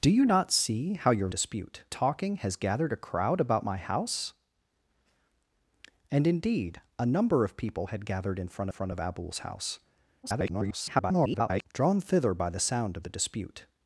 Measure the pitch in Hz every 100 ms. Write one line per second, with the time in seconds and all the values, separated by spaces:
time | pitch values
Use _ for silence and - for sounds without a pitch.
0 | 143 220 269 190 - - - 110 165 202
1 | 127 113 95 92 - 107 - - - -
2 | 131 151 196 202 98 92 101 113 160 113
3 | - 87 101 175 127 110 101 95 - 107
4 | 233 - - _ _ _ _ _ _ _
5 | _ _ _ _ _ _ _ _ - _
6 | _ 143 156 175 214 214 90 - _ -
7 | 120 156 233 143 104 - 113 - 98 104
8 | 101 95 95 95 87 - 95 - 95 87
9 | 87 90 87 - - - - - _ _
10 | _ _ - 110 - 90 202 - - -
11 | 92 180 147 - 113 98 - - 147 202
12 | - 185 120 90 87 92 - 123 110 92
13 | 110 107 - 113 92 - - _